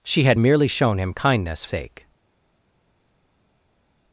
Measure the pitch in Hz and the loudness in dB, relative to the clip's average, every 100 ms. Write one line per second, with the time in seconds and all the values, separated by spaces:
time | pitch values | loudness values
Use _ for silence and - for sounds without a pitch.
0 | - 170 135 113 120 151 139 - 127 98 | -2 0 2 4 4 2 2 0 0 0
1 | 95 - 143 120 87 80 - 87 60 - | -4 -2 -2 0 -4 -8 -8 -8 -10 -20
2 | _ _ _ _ _ _ _ _ _ _ | _ _ _ _ _ _ _ _ _ _
3 | _ _ _ _ _ _ _ _ _ _ | _ _ _ _ _ _ _ _ _ _
4 | _ | _